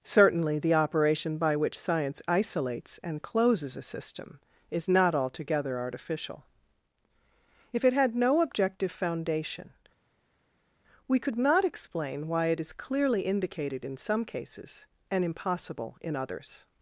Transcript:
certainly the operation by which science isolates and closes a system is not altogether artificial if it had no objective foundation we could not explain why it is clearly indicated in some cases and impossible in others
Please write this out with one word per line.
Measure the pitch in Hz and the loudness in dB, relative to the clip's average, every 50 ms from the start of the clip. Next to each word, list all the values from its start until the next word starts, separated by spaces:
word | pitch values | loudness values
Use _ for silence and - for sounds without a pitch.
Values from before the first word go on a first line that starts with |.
| _ | _
certainly | - - 214 202 190 - 170 165 151 151 151 | 4 6 8 8 8 6 2 0 0 -2 0
the | 143 165 165 | 2 4 4
operation | 156 156 147 - 156 151 151 156 - - 170 156 | 4 4 4 2 4 4 4 2 2 -2 -4 -2
by | 160 165 156 151 | 0 0 0 2
which | 147 151 127 - | 2 0 0 -2
science | - - - 170 160 147 135 - - - | -4 -2 -2 0 0 0 -4 -6 -6 -4
isolates | - 175 185 220 - - 170 135 127 120 - - - - - - | 0 0 0 0 0 -4 -4 -4 -4 -6 -8 -10 -12 -14 -10 -8
and | 170 156 151 | -8 -8 -8
closes | - - - 220 233 247 233 165 147 131 131 | -10 -4 -2 2 2 2 2 0 -2 -8 -8
a | 135 | -8
system | - - - 113 - - - - - - - - _ _ _ _ _ _ | -10 -8 -8 -8 -10 -10 -12 -12 -14 -14 -18 -20 _ _ _ _ _ _
is | 175 170 - - | -6 -4 0 4
not | 185 190 185 175 165 | 6 6 6 6 4
altogether | 143 131 131 - - 151 - 156 147 135 135 127 123 | 2 0 -2 -4 -8 -4 -2 -2 -2 0 -2 -4 -4
artificial | 123 127 - 123 - - 160 151 - - - 139 _ _ _ _ _ _ _ _ _ _ _ _ _ _ _ _ _ _ _ _ _ _ _ _ _ _ | -4 -6 -6 -8 -6 -6 -6 -6 -6 -12 -12 -14 _ _ _ _ _ _ _ _ _ _ _ _ _ _ _ _ _ _ _ _ _ _ _ _ _ _
if | - 240 262 | -2 4 4
it | 254 | 4
had | 247 277 269 247 226 | 6 6 2 2 2
no | 240 240 254 277 330 | 2 2 4 4 4
objective | 330 269 - - 190 190 190 _ 196 180 | 2 2 2 0 0 0 0 _ -4 -4
foundation | - - 185 170 170 165 165 165 156 160 156 - - - - - - _ _ - _ _ _ _ _ _ _ _ _ _ _ _ _ _ _ _ _ _ _ _ _ _ _ - | -2 -2 -2 -2 -2 -2 -2 -2 -2 -2 -2 -6 -10 -12 -14 -18 -20 _ _ -20 _ _ _ _ _ _ _ _ _ _ _ _ _ _ _ _ _ _ _ _ _ _ _ 0
we | 262 247 | 0 0
could | - 285 220 226 | 2 0 -2 2
not | 254 277 311 370 403 | 2 4 4 4 2
explain | 339 - - - - - 165 151 135 135 143 151 160 | 2 -2 -4 -14 -6 -4 -4 -4 -2 -4 -6 -4 -2
why | 165 165 165 165 | 0 0 2 2
it | 165 160 | 0 0
is | 160 - | -2 -6
clearly | - - - - 262 277 285 269 240 196 | -8 -12 -8 -4 0 0 2 2 2 2
indicated | - - 196 202 185 180 - - 147 143 135 127 - | 0 0 0 0 -2 -2 -4 -4 -4 -4 -4 -6 -6
in | 139 135 | -6 -8
some | 131 - - 214 226 233 | -6 -2 -2 -2 -2 -2
cases | - - 127 120 - - - - - - - - _ _ _ _ _ | -4 -6 -8 -8 -8 -12 -14 -14 -14 -16 -18 -18 _ _ _ _ _
and | 190 190 180 | 0 0 0
impossible | 175 165 - - 190 180 175 - - 147 - 117 120 - _ | 0 -4 -4 -2 -2 -2 -2 -4 -8 -8 -8 -8 -8 -10 _
in | - 165 151 | -8 -6 -4
others | 135 131 - 90 - - - - - - _ _ _ | -4 -4 -6 -8 -10 -10 -14 -18 -18 -20 _ _ _